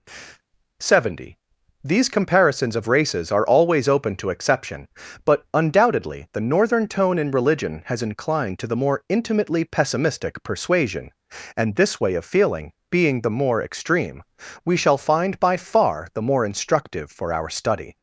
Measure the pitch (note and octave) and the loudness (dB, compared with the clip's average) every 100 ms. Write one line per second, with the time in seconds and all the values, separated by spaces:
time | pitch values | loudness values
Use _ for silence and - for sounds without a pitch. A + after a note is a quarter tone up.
0 | - - - - _ _ _ _ - G3 | -20 -20 -20 -20 _ _ _ _ 2 4
1 | A2+ D2 C2 - _ _ _ _ C3 G3 | 4 -6 -14 -20 _ _ _ _ 0 0
2 | C4 G#3 F#3 F3+ E3+ - B2 A2 A2 C3+ | 2 0 2 4 4 2 -2 -2 2 2
3 | D3+ F2+ E2+ G2+ A2 C3+ E3+ D#3+ B2 C#3 | 2 -4 0 0 4 4 4 2 2 0
4 | A2+ F#2+ G2 F2 - C3 - D2 C2+ - | 0 -4 -6 -2 0 0 -2 -14 -14 -20
5 | - - - D3 _ D3+ D#3+ F3 A#3+ C3 | -20 -4 2 2 _ 0 4 4 4 0
6 | D#2+ C#2+ D2 G#2+ A2 E3 A3 A#3 G#3+ - | -4 -12 -8 -6 0 2 2 0 -2 0
7 | F#3+ F3 D3 C3+ B2 D#3 F2+ D#2 - A#2+ | 0 0 0 2 2 0 -2 -8 -8 -4
8 | A2 G2+ - D#3 A2+ F#2 A2+ A#2 C#3 C#3 | -4 -6 -4 -2 -2 -6 -4 -2 0 -2
9 | _ G#3 A#3 G#3+ G#3 E3 E3 - C#3+ A#2 | _ -4 0 -2 0 -2 -2 0 0 0
10 | D3+ - E2+ - - G2 - F3 B2 E2+ | -2 -2 -8 -8 -8 -6 0 0 0 -4
11 | C2 _ _ - - - A2 G#2+ G3 - | -10 _ _ -20 -10 -2 -2 2 0 2
12 | G2+ F2 - F#3 F#3+ E2+ D2+ _ _ F3 | -2 -2 0 2 2 0 -8 _ _ 2
13 | E3 B2+ A2+ A2+ C3+ A2+ - - - E3+ | 2 2 -2 0 0 0 -2 -10 -2 0
14 | F#2+ C2+ - _ - - - F3 - C#3 | 0 -10 -20 _ -20 -8 -2 2 2 2
15 | - D#3 F#3+ F#3 F3+ F3+ - A3+ D#3 D#2 | 2 0 0 0 0 0 0 2 2 0
16 | F2 A2+ A2+ C3+ G#2+ G2+ - D3+ - F2 | -8 -6 0 0 0 -4 0 0 0 -10
17 | D2 - E2+ E2 D#2+ - B2 G2 D2+ _ | -10 -8 -4 -4 -4 -4 -2 -4 -6 _